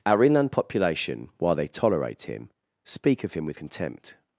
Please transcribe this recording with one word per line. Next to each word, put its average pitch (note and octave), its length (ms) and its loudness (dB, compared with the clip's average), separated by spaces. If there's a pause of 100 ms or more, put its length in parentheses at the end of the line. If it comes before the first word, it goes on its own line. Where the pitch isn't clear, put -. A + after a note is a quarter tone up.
Our G#2 200 6
inland C#3+ 280 4
population, D#2+ 840 -2
while E2+ 160 2
they D2 140 0
tolerate D2 560 -2
him, A#1 260 -12 (340)
speak - 400 -2
of G2+ 120 -8
him D#2+ 100 -4
with D2+ 140 -6
contempt. - 640 -10 (220)